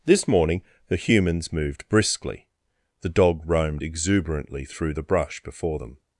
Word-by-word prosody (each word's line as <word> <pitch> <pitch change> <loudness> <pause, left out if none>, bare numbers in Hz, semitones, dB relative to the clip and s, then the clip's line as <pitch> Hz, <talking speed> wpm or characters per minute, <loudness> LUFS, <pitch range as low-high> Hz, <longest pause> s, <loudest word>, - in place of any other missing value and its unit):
This 190 0 +5
morning 85 +2 +3 0.2
the - - 0
humans 85 -7 +2
moved 75 -2 -4
briskly. 105 -1 +1 0.5
The 95 - -4
dog 85 -1 +4
roamed 80 -3 0
exuberantly 80 -4 -2
through 80 +3 -5
the 80 +2 -6
brush 75 - -1
before 80 -3 -6
them. - - -14
80 Hz, 145 wpm, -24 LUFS, 75-90 Hz, 0.5 s, This